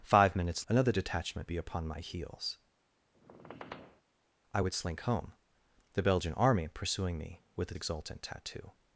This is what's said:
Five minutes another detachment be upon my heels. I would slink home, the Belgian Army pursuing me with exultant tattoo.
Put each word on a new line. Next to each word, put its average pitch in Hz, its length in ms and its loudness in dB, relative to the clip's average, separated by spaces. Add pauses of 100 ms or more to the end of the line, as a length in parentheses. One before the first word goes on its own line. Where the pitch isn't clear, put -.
Five 101 340 6
minutes 85 340 0
another 123 240 4
detachment 85 580 -4
be 85 100 -4
upon 82 300 -4
my 80 140 -6
heels. - 580 -8 (1900)
I 101 80 0
would 95 160 2
slink 82 260 -4
home, - 320 -2 (640)
the 98 80 2
Belgian 87 320 4
Army 104 340 4
pursuing 90 500 -4
me 82 240 -12 (120)
with - 200 -4
exultant - 480 -8
tattoo. - 480 -12 (240)